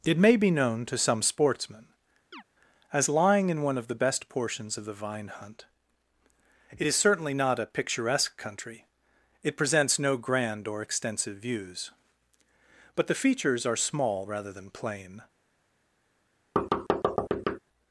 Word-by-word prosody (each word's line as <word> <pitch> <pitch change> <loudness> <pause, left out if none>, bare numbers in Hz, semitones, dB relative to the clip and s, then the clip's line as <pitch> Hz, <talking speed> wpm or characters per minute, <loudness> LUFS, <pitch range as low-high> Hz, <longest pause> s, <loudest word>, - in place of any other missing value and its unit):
It 165 0 +2
may 215 +6 +9
be 210 -4 +4
known 120 -8 +1
to 125 - -4
some 110 -1 +3
sportsmen, - - +1 1.1
as 145 -1 +3
lying 185 +6 +5
in 160 -4 -1
one 140 -3 0
of 115 - -8
the 120 - -4
best 125 +3 0
portions 115 -4 -4
of 110 - -11
the 110 - -8
Vine 105 0 -10
Hunt. 100 +2 -16 1.1
It - - 0
is 150 - +3
certainly 195 -9 +4
not 130 -3 +1
a 110 - -4
picturesque - - 0
country; - - -12 0.6
it 150 -1 -2
presents 150 -2 +4
no 135 -2 +1
grand 115 -4 -2
or 105 0 -6
extensive 110 -2 -3
views; 100 -6 -7 1.0
but - - +1
the - - +1
features 250 - +1
are 115 -1 0
small 115 -5 0
rather 105 0 -8
than 100 0 -17
plain. 105 -2 -10
120 Hz, 135 wpm, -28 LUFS, 105-145 Hz, 1.1 s, may